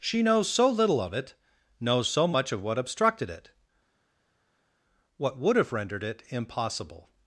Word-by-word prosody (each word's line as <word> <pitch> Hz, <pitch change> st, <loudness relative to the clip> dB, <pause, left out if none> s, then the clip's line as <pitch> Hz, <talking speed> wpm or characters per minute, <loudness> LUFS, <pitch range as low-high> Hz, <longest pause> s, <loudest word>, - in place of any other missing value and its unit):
She 230 Hz, 0 st, +1 dB
knows 220 Hz, -3 st, +4 dB
so 245 Hz, +5 st, +5 dB
little 225 Hz, -5 st, +3 dB
of 90 Hz, -2 st, -5 dB
it, -, -, -6 dB, 0.4 s
knows 120 Hz, -1 st, +2 dB
so 155 Hz, +2 st, +3 dB
much 135 Hz, -7 st, 0 dB
of 105 Hz, -, -5 dB
what 110 Hz, +3 st, -3 dB
obstructed 220 Hz, -, +1 dB
it, -, -, -15 dB, 1.7 s
what -, -, -3 dB
would 240 Hz, -, +2 dB
have 130 Hz, -, +2 dB
rendered 105 Hz, -2 st, -5 dB
it 115 Hz, +1 st, -7 dB
impossible. 120 Hz, -2 st, -6 dB
130 Hz, 155 wpm, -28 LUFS, -, 1.7 s, so